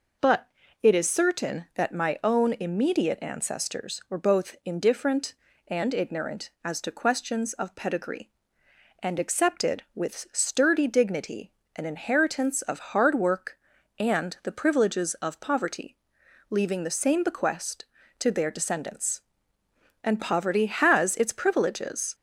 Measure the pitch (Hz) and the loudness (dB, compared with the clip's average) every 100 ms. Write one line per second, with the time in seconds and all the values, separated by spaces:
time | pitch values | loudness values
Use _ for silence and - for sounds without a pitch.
0 | _ _ 269 226 - _ _ _ 220 180 | _ _ 4 4 0 _ _ _ 6 6
1 | 165 - 349 349 - 160 175 - 175 175 | 2 2 2 0 -4 -6 -8 -4 -2 0
2 | 165 - 214 233 233 - 175 180 294 359 | -2 0 2 4 2 0 -2 0 2 2
3 | 165 - 156 - - - - - - - | 0 -2 -6 -6 -6 -6 -6 -6 -8 -12
4 | _ 180 202 196 185 - - 170 202 247 | _ -2 4 4 2 -10 -8 2 2 2
5 | 277 269 - - _ _ _ 175 214 262 | 0 0 -2 -14 _ _ _ -2 -2 -2
6 | 175 160 151 - - _ 170 165 - - | -2 -4 -6 -8 -12 _ -8 -6 -8 0
7 | 233 247 - 226 226 - 190 - 185 175 | 0 0 -2 -4 -4 -6 -8 -6 -4 -4
8 | - - - _ _ _ _ _ _ _ | -4 -10 -12 _ _ _ _ _ _ _
9 | 185 175 175 - 349 349 170 - _ - | -4 -2 -2 0 0 0 -2 -2 _ -6
10 | 170 - - - - - 294 311 285 247 | -6 -6 -10 -4 -2 2 4 4 2 2
11 | 220 170 - 110 - _ _ - 156 156 | 2 0 -6 -12 -12 _ _ -8 -8 -8
12 | - 269 311 - 269 269 - 143 - 196 | 0 2 2 0 -2 -2 -6 -8 -2 2
13 | 262 285 180 185 - - _ _ _ _ | 4 4 2 0 -6 -16 _ _ _ _
14 | 220 185 175 - - - 302 294 208 185 | 0 0 -2 -8 -10 0 0 4 2 2
15 | 170 - 160 - - 285 180 - - _ | -4 -4 -6 -8 -2 -2 -2 -8 -14 _
16 | _ _ _ - _ 208 196 185 165 - | _ _ _ -20 _ 0 0 -2 -2 0
17 | 269 330 349 - 160 170 - - - _ | 2 2 0 0 -2 -2 -10 -10 -18 _
18 | _ _ 247 - 156 175 - 170 139 - | _ _ -2 0 -4 -4 -4 -4 -6 -6
19 | - - _ _ _ _ _ _ _ _ | -6 -6 _ _ _ _ _ _ _ _
20 | 220 214 - 170 185 190 214 - 320 233 | -2 -2 0 0 2 0 0 4 6 6
21 | 180 - 226 - 381 349 175 - - - | 4 0 -2 2 2 2 0 -2 -8 -6
22 | - - | -8 -8